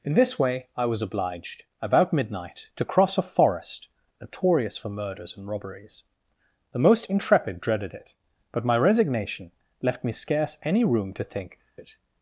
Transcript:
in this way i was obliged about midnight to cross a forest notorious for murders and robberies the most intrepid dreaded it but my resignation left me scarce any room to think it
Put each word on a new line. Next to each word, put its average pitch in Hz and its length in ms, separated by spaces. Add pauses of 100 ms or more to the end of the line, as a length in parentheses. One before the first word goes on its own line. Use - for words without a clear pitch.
in 147 120
this 247 240
way 127 360
i 120 100
was 113 180
obliged 90 600 (160)
about 135 320
midnight 104 640
to - 100
cross - 340
a - 20
forest - 680 (320)
notorious 139 560
for - 140
murders 101 480
and 98 100
robberies 101 560 (720)
the 123 60
most 202 280
intrepid 185 540
dreaded 107 320
it - 220 (360)
but 117 140
my 117 140
resignation 131 720 (280)
left 127 240
me 123 80
scarce 147 520
any 196 200
room 110 300
to 104 100
think - 360 (180)
it - 200 (240)